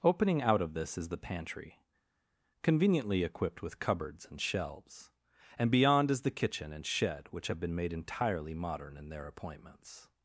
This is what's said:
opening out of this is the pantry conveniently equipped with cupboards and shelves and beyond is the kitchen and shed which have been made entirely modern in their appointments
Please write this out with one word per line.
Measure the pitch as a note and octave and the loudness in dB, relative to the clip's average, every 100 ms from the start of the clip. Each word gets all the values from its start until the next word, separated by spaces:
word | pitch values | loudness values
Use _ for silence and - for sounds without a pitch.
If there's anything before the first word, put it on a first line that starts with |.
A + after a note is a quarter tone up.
opening | E3+ F3 G3 D#3+ | 4 4 2 4
out | A#2+ G#2 | 4 4
of | E2 | 2
this | D#2+ D#2 - | -2 -6 -6
is | E2 | -6
the | E2+ | -8
pantry | - F2+ E2 - D2+ - _ _ _ _ _ _ _ _ | -6 -6 -6 -10 -14 -18 _ _ _ _ _ _ _ _
conveniently | - D#3 G3+ E3+ G#2+ F#2+ | 2 6 6 4 4 2
equipped | E2+ - E2+ - | 2 0 -4 -2
with | E2 - | -10 -4
cupboards | - F2+ D2+ D#2 - | -2 0 -2 -10 -16
and | C#2+ | -8
shelves | - G2 D2+ D2+ _ - - _ _ _ - - | -4 -2 -4 -10 _ -20 -20 _ _ _ -18 -2
and | A#2 | 2
beyond | B2 C#3 C#3+ C#3+ | 6 6 6 4
is | C3 | 0
the | C3+ | -2
kitchen | - - - D2+ | -2 -4 -2 -8
and | D#2 D#2 | -8 -6
shed | - G2+ D2+ - | 0 0 -2 -10
which | E2+ - | -10 -6
have | E2 | -4
been | E2+ | -2
made | E2+ F2 | -2 -2
entirely | E2 D#2+ - A#2+ F2 D#2 | -4 -8 -2 0 0 -4
modern | D#2+ F2 D2+ C#2+ C#2+ | -6 -6 -6 -10 -14
in | D2 | -12
their | D#2 D2 | -10 -10
appointments | - F2 D2+ D#2+ - - - - _ | -12 -12 -12 -18 -20 -20 -20 -20 _